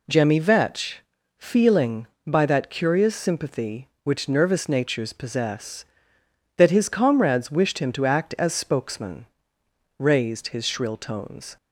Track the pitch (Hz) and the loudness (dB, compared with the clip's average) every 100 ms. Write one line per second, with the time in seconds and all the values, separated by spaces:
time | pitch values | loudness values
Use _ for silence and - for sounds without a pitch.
0 | - 160 151 156 160 220 117 - - - | 2 4 4 4 4 4 2 -4 -12 -12
1 | _ _ _ _ - 240 233 196 120 110 | _ _ _ _ -2 2 4 4 2 -4
2 | 110 _ - 156 147 139 - - 165 175 | -12 _ -2 0 2 0 -2 -4 0 2
3 | 214 - - 165 147 - 113 110 - _ | 0 0 -4 -4 -6 -6 -8 -8 -14 _
4 | 143 139 - 139 180 185 - 135 123 - | -4 -4 0 0 2 0 0 -2 -2 -6
5 | 110 - 123 127 113 101 - - - _ | -8 -10 -8 -4 -4 -8 -12 -16 -18 _
6 | _ _ _ _ _ - 175 196 208 196 | _ _ _ _ _ 4 6 6 0 0
7 | 262 285 170 127 120 151 190 - 131 127 | 2 4 4 2 0 0 0 0 -4 0
8 | 135 147 - - - - - 135 - - | 0 0 -2 -4 -2 -2 -2 -4 -4 -10
9 | 104 76 - _ _ _ _ _ _ _ | -10 -12 -18 _ _ _ _ _ _ _
10 | 139 143 113 113 - 120 - - 117 110 | 2 2 0 -6 -8 -6 -6 -4 -6 -6
11 | - 104 - 117 - - _ | -8 -8 -8 -14 -16 -20 _